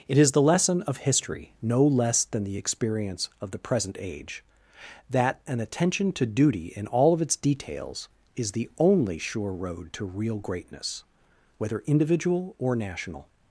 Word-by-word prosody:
It 135 - +1
is 150 -2 +9
the 145 - +5
lesson 180 +4 +5
of 140 -3 -4
history, 135 -2 0
no 120 +5 +4
less 120 -5 +4
than 110 -4 -4
the 100 0 -6
experience 105 -2 -2
of - - -10
the - - -9
present 100 -6 -2
age, - - -10 0.7
that 130 0 +1
an 125 -5 -3
attention 180 - 0
to 130 - 0
duty 110 - +2
in 105 +1 -8
all 130 +9 +5
of 170 - 0
its 160 - +2
details 145 0 -4 0.3
is 120 -5 -3
the 115 +3 -5
only 155 - +4
sure 100 +4 -5
road 90 -2 -9
to 105 - -7
real 105 +4 -4
greatness, 95 -4 -7 0.5
whether 110 0 -5
individual 170 +5 +1
or 125 -1 0
national. 100 -7 -7
120 Hz, 165 wpm, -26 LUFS, 105-150 Hz, 0.7 s, is